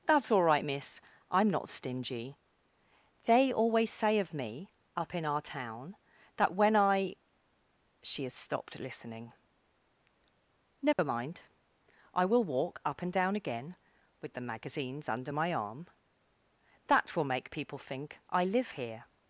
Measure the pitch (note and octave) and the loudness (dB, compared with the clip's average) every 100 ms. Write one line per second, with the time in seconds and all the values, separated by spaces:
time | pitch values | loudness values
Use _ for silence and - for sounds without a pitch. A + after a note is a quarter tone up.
0 | - D4+ - G#3 E3+ D3 D3 C#3 - - | 6 4 6 6 6 4 2 -4 -4 -10
1 | - - _ F#3 G#3+ D#3+ - - C3 B2+ | -14 -20 _ 2 4 2 -2 -4 -4 -6
2 | B2 A#2+ B2 C#3+ _ _ _ _ _ _ | -4 -6 -8 -12 _ _ _ _ _ _
3 | _ _ - A#3 C4+ - A3+ A3+ A3+ - | _ _ 4 4 4 2 2 2 2 2
4 | G#3+ G#3+ F#3 D3+ A#2 A#2+ G3 _ _ - | 2 2 0 -4 -6 -8 -14 _ _ -8
5 | E3 F3+ D#3 D3 - C#3+ A#2+ A2+ D3 G#3 | -4 -4 -2 -4 -4 -8 -8 -10 -12 -14
6 | _ _ - - G3+ F#3 G#3+ G#3+ G3 G3 | _ _ -20 0 0 4 6 6 4 4
7 | F#3+ - _ _ _ _ _ _ _ _ | 0 -6 _ _ _ _ _ _ _ _
8 | - - C3 - - C#3+ - C3 C3 - | -6 -4 -2 -4 -4 -4 -6 -10 -8 -8
9 | A#2+ A2+ A#2 - _ _ _ _ _ _ | -10 -12 -14 -18 _ _ _ _ _ _
10 | _ _ _ _ _ _ _ _ C#4+ D4 | _ _ _ _ _ _ _ _ 0 2
11 | D3 A#2 B2+ F3 - _ _ _ _ _ | 2 0 -2 -8 -18 _ _ _ _ _
12 | _ F3 F#3 A#3+ F#3+ B2+ E3+ - D3+ C#3 | _ 0 4 4 2 0 0 -2 -6 -2
13 | F3+ F#3 F#3 G#3 - A#2 C#3+ F#3 _ _ | -2 0 0 0 -2 -6 -8 -14 _ _
14 | _ _ D#3 - B2 A2+ - - B2+ C#3+ | _ _ -12 -8 -6 -6 -6 -6 -6 -6
15 | D3 A#2 B2+ D3 E3+ D3+ G#2 A#2+ F3 _ | -4 -4 -2 -2 0 -2 -4 -8 -16 _
16 | _ _ _ _ _ _ _ _ - C4+ | _ _ _ _ _ _ _ _ 0 0
17 | - F3+ C#3+ C3 - - C#3 C#3+ - C3 | 2 -2 0 -2 -4 -10 -10 -12 -10 -10
18 | D3 - _ F3+ F#3 A#3 B3 - A#2+ A2+ | -10 -14 _ 0 2 0 -2 -8 -8 -10
19 | - _ | -16 _